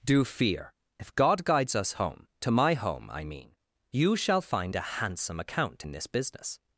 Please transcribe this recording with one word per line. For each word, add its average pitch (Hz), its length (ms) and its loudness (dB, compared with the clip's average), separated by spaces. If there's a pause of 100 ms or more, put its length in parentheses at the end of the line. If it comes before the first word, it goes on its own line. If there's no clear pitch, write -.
Do 139 200 6
fear: - 500 -2 (260)
if - 160 -12
God 170 280 4
guides 143 320 2
us 101 180 0
home - 340 -4 (120)
to - 120 0
my 135 220 6
home, 78 380 -4
I 73 120 -8
mean 76 280 -10 (400)
you 170 240 2
shall 190 260 2
find 92 340 -2
a 90 60 0 (180)
handsome 87 400 -4
account - 460 -4
in 76 80 -10
this 71 160 -10
business." - 520 -6 (180)